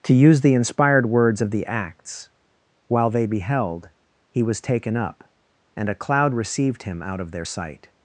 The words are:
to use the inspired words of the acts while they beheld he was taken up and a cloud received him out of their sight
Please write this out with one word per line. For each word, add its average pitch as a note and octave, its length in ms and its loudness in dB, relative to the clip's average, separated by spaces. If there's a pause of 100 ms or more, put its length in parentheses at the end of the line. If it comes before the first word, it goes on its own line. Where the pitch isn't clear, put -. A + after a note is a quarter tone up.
to C3+ 100 6
use C#3+ 260 8
the C3+ 140 4
inspired C3+ 500 2
words A#2 360 2
of G#2+ 100 -2
the G#2 160 -4
acts - 640 -10 (580)
while A#2 240 2
they A#2 160 0
beheld G2+ 640 -4 (420)
he B2 100 -2
was A2 180 -2
taken A#2 380 -4
up A2 260 -8 (520)
and G#2 140 -4
a G2+ 60 -4
cloud C#3+ 400 0
received B2 500 -2
him E2+ 180 -8
out F#2+ 160 -8
of F2 140 -8
their E2+ 140 -8
sight D#2+ 440 -12 (160)